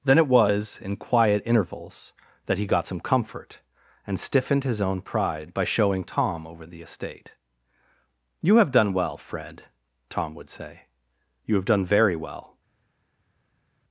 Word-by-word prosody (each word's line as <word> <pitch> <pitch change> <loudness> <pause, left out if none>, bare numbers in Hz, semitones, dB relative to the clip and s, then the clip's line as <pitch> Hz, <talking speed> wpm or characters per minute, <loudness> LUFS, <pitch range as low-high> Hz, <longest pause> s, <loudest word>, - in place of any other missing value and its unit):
Then 135 +1 +6
it 165 -2 +6
was, 105 -4 +3
in 100 +1 -5
quiet 105 -1 +2
intervals, 115 -7 -2 0.3
that 95 - +1
he 105 - -2
got - - 0
some - - -6
comfort - - -3 0.5
and 95 -2 -3
stiffened 140 +1 +1
his 120 -6 -2
own 95 -1 -1
pride 80 -3 -3
by - - -1
showing 95 -3 +1
Tom 80 -1 -2
over 80 0 -14
the 85 0 -16
estate. 85 - -12 1.1
"You 205 +7 +5
have 210 -11 +6
done 110 -6 +4
well, 90 -1 -1
Fred," - - -11 0.4
Tom 80 -1 -4
would - - -15
say. - - -13 0.6
"You 110 - 0
have 95 -1 0
done 105 -4 +2
very 105 0 +4
well." 80 -1 -10
100 Hz, 150 wpm, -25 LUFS, 90-120 Hz, 1.1 s, Then